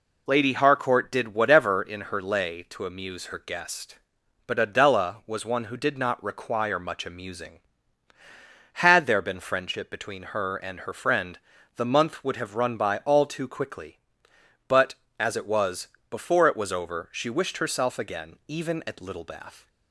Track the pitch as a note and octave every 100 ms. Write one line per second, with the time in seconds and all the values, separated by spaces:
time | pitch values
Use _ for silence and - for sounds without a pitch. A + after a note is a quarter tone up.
0 | _ _ - C#3+ C#3 B2 C#3 C#3 - B2+
1 | - B2+ A2+ G2+ A2+ D3+ A2 F#2+ - G#2
2 | F#2+ G#2 F#2 G2+ F2 E2+ F2 - F#2+ F#2
3 | F#2+ F2+ - E2+ - F2 E2 - - -
4 | _ _ _ _ - A#2+ G#2+ B2 C#3+ A2+
5 | F2+ G#2+ - G#2+ A2 A#2+ A2 B2 D3 C3+
6 | B2 - G2+ - - A2+ G#2+ F#2 F2 F2
7 | F2+ F2 F#2 E2+ E2 D#2+ _ _ _ _
8 | _ _ - - - - _ - F3 F3
9 | C3 G#2 F#2+ F#2 - F#2+ F2+ A2 F#2 G2+
10 | - F#2+ F2+ A2 F#2+ F#2+ F#2+ F#2 - -
11 | B2+ A#2+ F2+ - _ _ _ - A#2+ C#3
12 | D#3 - C3+ B2 A2 G#2 A#2+ A2 G#2 G2+
13 | - D3 C#3+ - C3 - C3+ - D#2 _
14 | _ _ _ _ _ _ _ C3 C3 -
15 | _ _ A2 A2 G2 G#2+ F#2+ F2+ - _
16 | _ A2+ - F3 D#3 G#2+ G2+ F2+ E2+ E2+
17 | E2+ - A#2+ C#3 F#3 - D#3+ - B2+ -
18 | G#2+ E2+ D#2+ - - D#3 E3 E3 - -
19 | F#2 F2 D#2+ D#2 - - _ _ _